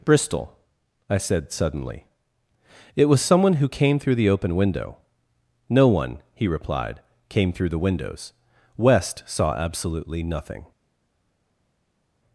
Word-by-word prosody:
"Bristol," 150 -1 +2 0.5
I - - +2
said - - -3
suddenly, 65 -4 -5 0.9
"it 145 - +6
was 145 -3 +5
someone 185 +5 +5
who 140 -4 +1
came 145 +1 +2
through 135 -2 +1
the 110 -4 +3
open 100 -3 0
window." 95 0 -1 0.7
"No 130 +3 +7
one," 75 - 0
he - - -2
replied, - - -5 0.3
"came 95 -4 +1
through 90 0 -2
the 85 +2 -3
windows. 95 -3 -4 0.4
West - - +3
saw - - -1
absolutely 80 -1 -5
nothing. 80 -2 -8
100 Hz, 120 wpm, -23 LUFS, 85-140 Hz, 0.9 s, No